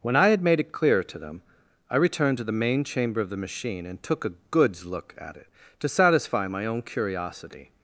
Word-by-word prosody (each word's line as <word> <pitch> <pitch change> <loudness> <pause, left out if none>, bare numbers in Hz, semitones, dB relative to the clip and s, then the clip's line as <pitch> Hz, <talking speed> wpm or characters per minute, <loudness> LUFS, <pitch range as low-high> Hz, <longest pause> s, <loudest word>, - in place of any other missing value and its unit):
When 120 +2 -1
I 190 +8 +8
had 215 -3 +4
made 170 -2 +4
it 150 - -3
clear - - +3
to - - -13
them, 75 +3 -13 0.5
I 125 - 0
returned 150 -4 +2
to 120 - -6
the 110 - -4
main 120 +6 +1
chamber 120 -5 -2
of 100 -4 -4
the 100 - -7
machine 95 0 -6
and 90 +1 -12
took 160 - -3
a - - -3 0.2
goods 95 - +2
look 90 -2 -9
at - - -13
it - - -22 0.3
to 145 - -1
satisfy 160 - +3
my 95 +2 -5
own 115 +1 -3
curiosity. 95 -6 -7
115 Hz, 220 wpm, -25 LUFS, 95-150 Hz, 0.5 s, I